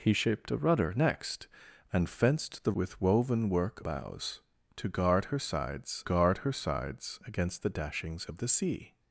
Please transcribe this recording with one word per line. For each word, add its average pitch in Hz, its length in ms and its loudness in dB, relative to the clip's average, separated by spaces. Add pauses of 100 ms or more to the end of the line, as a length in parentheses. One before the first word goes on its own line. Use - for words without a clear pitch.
He 110 100 6
shaped - 360 0
a 120 80 0
rudder 131 380 2
next, - 520 -2 (460)
and 87 160 4
fenced - 540 0
the 113 120 2
with 92 260 -4
woven 113 480 4
work 87 300 0
boughs, 65 600 -8 (360)
to 101 120 -4
guard 90 360 4
her 143 120 -2
sides 69 640 -6
guard 87 380 4
her 139 120 -2
sides 69 760 -6
against 90 360 -4
the 104 80 0
dashings 80 560 -6
of 80 100 -12
the 120 120 -4
sea. - 460 -2 (160)